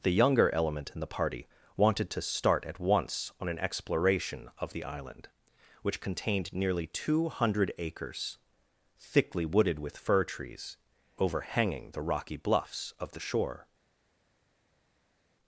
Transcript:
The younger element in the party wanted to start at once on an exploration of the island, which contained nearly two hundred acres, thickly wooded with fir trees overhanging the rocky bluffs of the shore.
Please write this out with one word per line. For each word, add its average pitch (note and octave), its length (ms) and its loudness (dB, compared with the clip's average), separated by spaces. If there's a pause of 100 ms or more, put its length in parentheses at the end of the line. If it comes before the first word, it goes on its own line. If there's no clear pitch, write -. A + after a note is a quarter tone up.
The F#2+ 80 4
younger A2+ 420 4
element D#2 420 -2
in - 40 -6
the D#2 80 -4
party C#2+ 400 -4 (280)
wanted G#2 360 4
to E2 100 -4
start - 440 2
at D#2 140 -8
once F2+ 600 0
on F#2 80 -4
an E2+ 100 -2
exploration E2+ 1000 0
of - 140 -6
the E2 120 -6
island, C#2+ 440 -10 (540)
which - 180 -2
contained G2 540 -2
nearly F2+ 320 0
two D#3+ 420 0
hundred G#2 500 2
acres, - 600 -6 (600)
thickly - 480 2
wooded F2 340 4
with D2 180 -6
fir G2 260 4
trees - 540 -10 (400)
overhanging D#2+ 720 0
the D2+ 100 -6
rocky D2+ 340 -2
bluffs - 640 0
of F2+ 120 -6
the - 80 -10
shore. E2+ 480 -2 (1800)